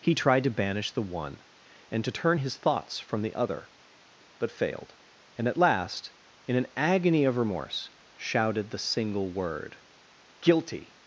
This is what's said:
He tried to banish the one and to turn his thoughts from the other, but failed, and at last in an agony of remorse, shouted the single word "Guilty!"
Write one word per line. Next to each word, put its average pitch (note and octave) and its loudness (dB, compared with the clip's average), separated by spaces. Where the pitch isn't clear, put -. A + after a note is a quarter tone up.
He E3 4
tried C3 4
to C3+ 2
banish G2+ -2
the A#2 -2
one E2+ -6
and A2+ -2
to A#2 -2
turn E3 0
his C3+ -4
thoughts - 0
from G#2+ -4
the G#2+ -2
other, F#2+ -4
but - -2
failed, - -4
and A#2 -2
at A#2+ -2
last A#2+ 0
in B2 0
an B2+ 2
agony E3 2
of B2 2
remorse, F#2+ -4
shouted A2 0
the G2+ -8
single G2+ -2
word F2 -6
"Guilty!" D#3+ 2